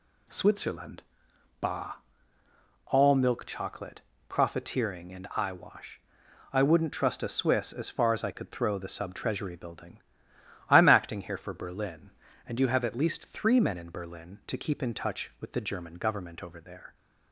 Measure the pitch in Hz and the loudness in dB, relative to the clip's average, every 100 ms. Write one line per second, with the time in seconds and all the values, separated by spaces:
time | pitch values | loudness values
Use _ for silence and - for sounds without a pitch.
0 | _ _ _ - 196 202 110 82 85 87 | _ _ _ 2 2 2 -4 -4 -10 -14
1 | _ _ _ _ _ _ 92 90 - - | _ _ _ _ _ _ -4 -4 -8 -12
2 | _ _ _ _ _ _ _ _ - 135 | _ _ _ _ _ _ _ _ 0 4
3 | 143 135 127 117 - - 98 - 92 - | 6 6 4 0 -6 -8 -8 -8 -12 -12
4 | _ _ _ - 127 131 - 131 110 90 | _ _ _ 0 2 0 -2 -2 -2 -4
5 | 87 92 95 - 98 92 92 - - - | -10 -12 -6 -2 -2 -6 -12 -16 -18 -20
6 | _ _ _ - - 131 139 165 160 - | _ _ _ -20 -2 2 6 6 4 2
7 | 131 - 110 - 165 117 - - 113 - | 0 0 -4 0 2 2 0 -4 -4 2
8 | 117 110 104 - 95 - 117 101 95 - | 2 2 -2 -6 -12 -2 0 0 -4 -4
9 | 95 87 117 101 98 87 87 82 87 - | -6 -2 -2 -2 -6 -8 -10 -12 -16 -18
10 | _ _ _ _ - - - 147 170 120 | _ _ _ _ -20 -20 6 8 10 6
11 | - 104 - 98 - 92 90 92 101 78 | 4 -8 -6 -6 -6 -6 -6 -4 -4 -6
12 | - _ - - - 120 127 127 117 117 | -18 _ -20 -20 -8 2 2 4 0 0
13 | 160 - - - 214 254 143 90 85 87 | 0 0 -8 -2 4 6 4 0 -8 -8
14 | 85 85 85 101 - 127 - 143 123 110 | -8 -10 -12 -14 -8 -6 -2 -2 -2 -2
15 | 110 - - _ - 117 104 92 85 87 | -4 -4 -10 _ -6 -4 -4 -6 -8 -4
16 | 113 104 87 85 90 85 80 90 - _ | -2 -2 -8 -10 -12 -12 -16 -16 -18 _
17 | _ _ _ | _ _ _